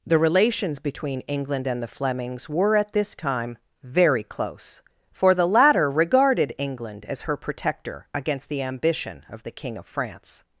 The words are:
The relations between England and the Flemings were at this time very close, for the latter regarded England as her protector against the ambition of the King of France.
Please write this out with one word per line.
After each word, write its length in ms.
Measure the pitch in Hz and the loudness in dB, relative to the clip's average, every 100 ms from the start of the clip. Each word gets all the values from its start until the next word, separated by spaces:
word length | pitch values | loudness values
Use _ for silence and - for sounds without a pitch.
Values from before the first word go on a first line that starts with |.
The 120 | - 165 | 2 4
relations 600 | 160 180 226 - 185 143 | 4 4 4 2 -4 -2
between 420 | 147 - 147 131 | -4 -4 -4 -4
England 460 | - 143 139 139 131 | -4 -4 -2 -2 -2
and 160 | 123 | -2
the 40 | 120 | -6
Flemings 640 | - 135 127 123 127 - | -2 -2 -2 -4 -6 -4
were 260 | 151 208 | 0 2
at 180 | 214 208 | 2 2
this 200 | 208 208 | -2 -2
time 460 | - 147 127 120 120 _ _ | -2 -2 -2 -4 -8 _ _
very 400 | 123 143 170 127 | -4 4 4 4
close, 580 | - - 104 76 - - _ _ _ | -2 -4 -4 -4 -10 -10 _ _ _
for 240 | - 185 | 2 4
the 120 | 180 175 | 4 4
latter 440 | 214 294 240 147 | 6 6 6 2
regarded 640 | 143 170 254 277 214 139 - | 2 4 4 4 2 0 -2
England 480 | 139 127 113 104 | -4 -4 -8 -10
as 180 | - 139 | -8 -6
her 140 | - 147 | -4 -4
protector 720 | - - 165 - 117 71 - | -4 -4 -4 -4 -10 -12 -8
against 380 | 139 139 139 - | -6 -4 -4 -4
the 140 | 143 | -4
ambition 600 | 131 127 160 156 - 76 - | -4 -2 0 0 -6 -12 -14
of 140 | 110 | -12
the 80 | 117 | -12
King 260 | - 127 107 | -10 -8 -8
of 80 | |
France. 580 | - - 120 92 - - _ _ | -8 -6 -6 -6 -8 -10 _ _